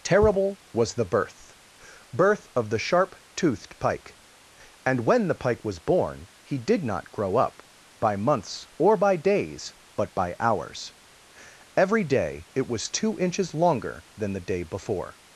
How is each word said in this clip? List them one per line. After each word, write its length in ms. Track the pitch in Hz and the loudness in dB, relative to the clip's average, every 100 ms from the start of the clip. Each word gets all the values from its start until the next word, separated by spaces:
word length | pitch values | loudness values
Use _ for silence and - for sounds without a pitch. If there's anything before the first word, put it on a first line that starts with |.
Terrible 560 | - 185 214 196 196 202 - | 4 4 6 4 0 -4 -6
was 220 | 110 117 | 0 0
the 100 | - | 0
birth 500 | 95 107 - - - - - - - - - | 0 0 0 -8 -20 -20 -20 -20 -20 -20 -10
birth 360 | 120 190 208 - | 2 2 2 -2
of 160 | 127 107 | -4 -2
the 80 | - | -2
sharp 360 | - 180 185 - - | 2 2 0 -4 -16
toothed 420 | - 175 107 - - | -2 0 0 -8 -4
pike. 400 | 123 87 - - - - - - - - | -2 -2 -8 -20 -20 -20 -20 -20 -20 -4
And 220 | 127 131 | -2 0
when 220 | 117 240 190 | 2 2 2
the 100 | 127 | 0
pike 260 | 127 120 | -2 -2
was 140 | 113 90 | -4 -6
born 500 | - 175 85 69 87 - | 0 0 0 -6 -16 -20
he 140 | - 139 | -8 -6
did 260 | 113 226 | 0 0
not 280 | 127 90 - | 0 -4 -6
grow 240 | - 98 | -4 0
up 260 | 107 113 - - - - - | 2 0 -2 -20 -20 -20 -2
by 160 | 110 | 0
months 500 | 101 117 135 - - - - | 0 0 0 -2 -14 -16 0
or 180 | 170 214 | 2 4
by 180 | 202 | 2
days, 600 | 180 190 202 85 69 - - - | 2 2 0 -2 -10 -16 -18 -12
but 200 | - 101 | -6 -4
by 200 | - 90 - | -2 -4 0
hours. 560 | 117 98 62 - - - - - - - - - - - | 0 0 -4 -12 -16 -18 -20 -20 -20 -20 -20 -20 -4 0
Every 260 | 185 226 | 2 2
day 440 | 160 127 80 71 - | 2 0 0 -6 -8
it 120 | 131 127 | -6 -4
was 220 | 113 - | -4 -4
two 300 | - 220 - | -2 -2 -2
inches 340 | 180 175 185 | -2 -2 -4
longer 540 | 147 175 131 85 60 - - | 2 2 2 -4 -10 -16 -6
than 160 | 104 | -4
the 80 | 98 | -4
day 220 | 87 92 | -4 -4
before. 560 | 85 98 - 92 65 - - | -4 -8 -4 -6 -6 -14 -20